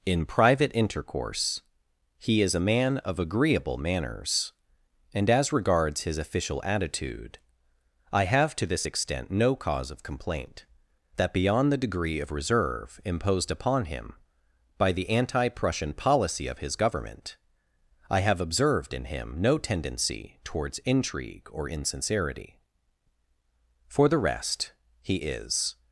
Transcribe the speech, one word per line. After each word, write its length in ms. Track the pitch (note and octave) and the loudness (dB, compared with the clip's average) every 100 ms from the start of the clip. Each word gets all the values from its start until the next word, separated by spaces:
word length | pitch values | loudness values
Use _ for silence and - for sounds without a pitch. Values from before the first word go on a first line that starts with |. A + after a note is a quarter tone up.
In 220 | - F2 | 2 0
private 460 | D#2 - A#2 C3+ D3 | 2 6 6 6 2
intercourse 880 | A2+ A2 - - C#2+ A#1+ - - - _ _ _ _ _ _ | 2 0 0 -6 -6 -6 -4 -4 -6 _ _ _ _ _ _
he 240 | - A2 | 2 4
is 140 | F#2+ | 4
a 120 | F2+ F#2+ | 4 4
man 300 | A#2 C3 C3+ | 4 2 0
of 200 | - F2 | -2 -2
agreeable 580 | E2 G#2 D#3 G2+ C#2+ B1 | 0 2 4 2 0 -2
manners; 720 | D#2+ F#2 B1+ G#1 - - - _ _ _ _ _ _ | 0 0 -2 -6 -4 -4 -4 _ _ _ _ _ _
and 160 | G#2 G2+ | 0 4
as 240 | B2 C#3+ | 4 4
regards 480 | C#3+ G2 F2 D#2 D2 | 0 4 4 2 -2
his 160 | E2 D#2 | -4 -4
official 420 | D2+ F2+ - C#2 | -2 -4 -2 -4
attitude, 760 | - G#2 E2 - C2 A1+ A1+ - _ _ _ _ _ _ _ | -2 -2 -2 -4 -6 -8 -12 -18 _ _ _ _ _ _ _
I 140 | G2+ | 0
have 300 | F#2 C3 D3+ | 4 4 4
to 100 | - | 0
this 220 | F2+ F2 D2+ | -2 0 -2
extent 440 | - - C2+ - | -4 -4 -6 -2
no 280 | G2 A#2+ C3+ | 2 2 2
cause 340 | - C#2 C2 | -2 -2 -4
of 120 | D2 | -10
complaint 600 | - C#2+ - D#2 B1+ - - _ _ _ _ - | -12 -8 -4 -6 -6 -16 -20 _ _ _ _ -2
that 160 | F#2 | 0
beyond 360 | F#2+ F#2+ A2+ C#3+ | 2 4 4 4
the 140 | C#3+ | 2
degree 380 | B2 F2+ E2 D#2 | 0 -2 -2 -2
of 100 | C#2+ | -4
reserve 680 | D2+ C#2+ A#2 D2 A1+ G#1+ - | -6 0 2 2 -4 -10 -10
imposed 460 | - E2+ G2 F#2+ - | -6 -2 0 0 0
upon 360 | - B2 C3 E2+ | -2 0 0 -2
him 280 | C2+ A1 - _ _ _ _ _ _ | -8 -10 -18 _ _ _ _ _ _
by 140 | F#2+ | 2
the 180 | F2+ F2+ | 2 0
anti 380 | A2+ B2 B2 A#2+ | 0 2 0 0
Prussian 460 | - F#2 - D2+ | 0 -2 -2 -4
policy 520 | C#2+ C3+ C#3+ F#2 - C2 | 0 2 4 2 -2 -6
of 140 | B1 | -6
his 160 | C#2+ - | -8 0
government, 600 | A2 C#2+ G#1+ G#1+ - - _ _ _ _ _ _ _ | 0 0 -8 -12 -16 -18 _ _ _ _ _ _ _
I 120 | F#2+ | 0
have 200 | G2+ F2+ | 2 0
observed 540 | E2+ E2 D3 A2 C#2+ | 0 0 2 0 -2
in 120 | B1+ B1 | -8 -6
him 360 | C2+ A1+ C#2+ | -8 -8 0
no 160 | G#2+ D3+ | 2 2
tendency 800 | - F#2 C2 B1 - A1 - _ | 0 -4 -4 -4 -4 -4 -12 _
towards 340 | - D#2+ C#2+ - | -8 -4 -4 -4
intrigue 680 | - C3 B2 D2 A#1 - - | 0 2 0 -6 -10 -14 -12
or 160 | D#2 C#2+ | -8 -6
insincerity. 920 | D2+ C#2+ C#2 - G#2 D2+ C2 - _ _ _ _ _ _ _ _ _ _ _ _ _ _ | -4 -6 -6 -2 -2 -2 -6 -14 _ _ _ _ _ _ _ _ _ _ _ _ _ _
For 200 | - C#3+ | 2 4
the 120 | D3 | 4
rest, 540 | E2+ A1 - - - _ _ _ | 0 -2 -6 -6 -8 _ _ _
he 140 | - F#2+ | -2 -2
is 640 | D2+ A#1+ G#1 - - - _ | -2 -6 -4 -4 -4 -8 _